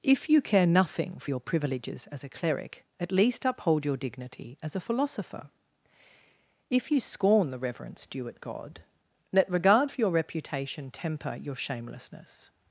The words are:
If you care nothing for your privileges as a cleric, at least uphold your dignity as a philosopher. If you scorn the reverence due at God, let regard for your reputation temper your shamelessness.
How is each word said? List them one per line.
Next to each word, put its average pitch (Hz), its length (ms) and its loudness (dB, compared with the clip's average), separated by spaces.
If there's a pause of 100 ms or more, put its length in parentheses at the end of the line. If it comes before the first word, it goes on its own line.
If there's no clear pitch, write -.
If - 260 4
you 302 120 8
care 190 240 6
nothing 170 540 2
for - 120 -6
your 131 120 -2
privileges 135 680 -2
as 143 160 -10
a 139 60 -12
cleric, - 560 -4 (160)
at 175 100 -4
least 208 340 4
uphold 160 400 2
your 143 120 0
dignity 127 640 -10
as 156 140 -6
a 180 40 -2
philosopher. - 680 -4 (1200)
If 254 200 2
you 285 100 4
scorn 190 500 2
the 127 80 -8
reverence 120 480 -6
due 123 220 -6
at - 100 -14
God, 117 420 -10 (520)
let 190 180 4
regard 196 400 4
for - 100 -8
your 208 120 2
reputation 143 800 -4
temper 147 440 -4
your 139 200 -8
shamelessness. - 960 -10 (200)